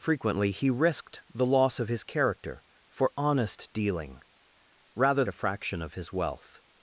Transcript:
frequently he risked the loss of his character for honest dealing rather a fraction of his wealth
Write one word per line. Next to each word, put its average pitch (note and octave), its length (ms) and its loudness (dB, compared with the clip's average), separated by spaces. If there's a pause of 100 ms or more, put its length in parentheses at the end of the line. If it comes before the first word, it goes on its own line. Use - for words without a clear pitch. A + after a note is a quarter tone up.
frequently G#2 480 2
he C3 220 0
risked C#3+ 500 0 (100)
the B2 140 0
loss C3 340 4
of A#2+ 80 0
his A#2 160 -2
character F#2+ 600 -2 (260)
for - 260 0
honest C#3+ 560 0
dealing E2 520 -4 (720)
rather C3+ 300 2
a G2 60 -2
fraction G2 500 -4
of D#2+ 120 -8
his F2+ 180 -8
wealth E2 500 -6 (200)